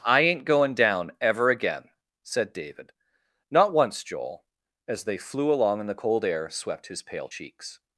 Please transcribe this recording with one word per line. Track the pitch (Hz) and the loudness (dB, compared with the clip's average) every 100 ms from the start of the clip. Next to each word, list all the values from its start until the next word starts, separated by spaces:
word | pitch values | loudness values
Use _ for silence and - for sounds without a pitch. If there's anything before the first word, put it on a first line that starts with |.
"I | 113 131 | 4 4
ain't | 165 170 | 4 0
going | 131 147 139 | 2 2 2
down | 123 113 95 85 - | 4 4 4 -4 0
ever | 117 107 123 | 0 2 2
again," | 117 98 71 - _ _ _ | 2 0 -2 -10 _ _ _
said | - 123 104 | -4 -2 -2
David, | - 107 - - _ _ _ _ _ _ | -4 -10 -12 -20 _ _ _ _ _ _
"not | 151 202 | 2 4
once, | 156 123 - | 4 2 0
Joel," | - 78 64 85 _ _ _ _ - | -10 -8 -8 -10 _ _ _ _ -8
as | - | -6
they | 107 98 | -4 -6
flew | - 135 147 | -6 -2 0
along | 143 107 104 | 2 2 2
in | 104 | -4
the | |
cold | 101 113 113 | -4 0 0
air | 104 80 80 | 0 -2 -6
swept | - - 80 - | -8 -8 -8 -10
his | 90 | -14
pale | - 85 67 | -10 -10 -10
cheeks. | - - _ - - _ | -12 -16 _ -18 -18 _